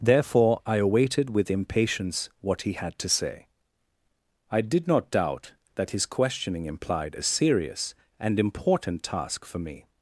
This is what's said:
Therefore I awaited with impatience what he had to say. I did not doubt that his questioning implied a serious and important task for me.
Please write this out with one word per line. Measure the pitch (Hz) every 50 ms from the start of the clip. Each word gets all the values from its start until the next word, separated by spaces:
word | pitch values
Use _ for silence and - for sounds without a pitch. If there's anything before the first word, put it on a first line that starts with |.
Therefore | 113 123 123 143 139 - - 120 117 113 117 - _
I | - 110
awaited | 104 101 98 101 117 131 127 - - 143 131
with | 107 104 98 -
impatience | 95 98 95 - - 113 113 107 - - 98 92 82 - - - _ _
what | - 95 92 - -
he | 104 95
had | - 90 87 -
to | - -
say. | 95 - - - 73 - 87 - _ _ _ _ _ _ _ _ _ _ _ _ _ _ _ _ _ _ _ _ _
I | 107 110
did | 110 110 160 175 170
not | 175 165 123 - _
doubt | - 104 87 78 67 64 - - _ _ _ _ _
that | - 98 -
his | - 101 -
questioning | _ - - 127 131 - - - - 92 82 80
implied | 78 80 78 - - 90 80 76 76 -
a | - -
serious | - - - 160 160 139 98 80 69 - - - - - _ _ _ _ _
and | 113 110 107
important | 101 104 104 - - - 185 185 175 - 92 87 80
task | - - - 90 73 - - - -
for | - -
me. | 90 85 78 71 64 _ _ _ _